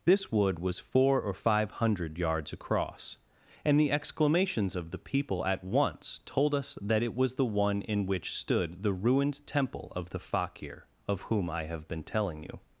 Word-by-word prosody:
This 195 +2 +4
wood 100 -5 +3
was 90 +1 -2
four 135 +1 +4
or 100 - -2
five 105 +1 +2
hundred 90 -9 -1
yards 80 -3 -1
across, - - -2 0.5
and 145 -1 +5
the 150 -3 +4
exclamations 150 - +2
of 85 -2 -4
the 95 - -6
people 120 - -2
at 95 0 0
once 95 - 0
told 145 +1 +2
us 140 -2 -2
that 110 +2 +2
it 120 - -1
was 130 0 +1
the 135 - +2
one 100 -2 +1
in 105 -3 -1
which 95 -3 -1
stood 85 +1 0
the 105 -2 +1
ruined 135 +8 +1
temple 140 -3 -2
of 90 -1 -5
the - - -5
fakir - - -5 0.2
of 100 -2 -1
whom 100 -7 0
I 80 -1 -3
have 80 -1 -7
been 80 -1 -6
telling 95 -7 -2
you. - - -12
105 Hz, 190 wpm, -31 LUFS, 90-135 Hz, 0.5 s, and